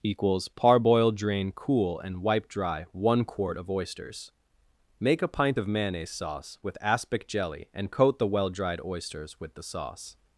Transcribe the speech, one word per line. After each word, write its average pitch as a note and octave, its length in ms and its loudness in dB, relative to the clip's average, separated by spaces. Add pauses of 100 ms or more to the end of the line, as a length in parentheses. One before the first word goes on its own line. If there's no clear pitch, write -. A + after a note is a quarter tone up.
Equals F#2+ 440 0
Parboil, A#2 640 6
drain, G2+ 400 -2
cool, G2+ 480 0
and F#2 240 -8
wipe G#2+ 240 2
dry F2 440 -4
one A2+ 320 2
quart F#2 320 -4
of F2+ 140 -12
oysters. - 600 -6 (680)
Make C#3 220 2
a F3+ 60 0
pint C#3 320 0
of G2+ 100 -2
mayonnaise G2+ 440 -2
sauce D2+ 520 -8
with G2 180 -6
aspic A2+ 460 0
jelly E2+ 480 -4
and G2 160 -6
coat C3+ 260 4
the A2 100 2
well G2 220 2
dried F2+ 320 -4
oysters E2 600 -10
with D#2 140 -12
the - 80 -16
sauce. - 520 -10 (220)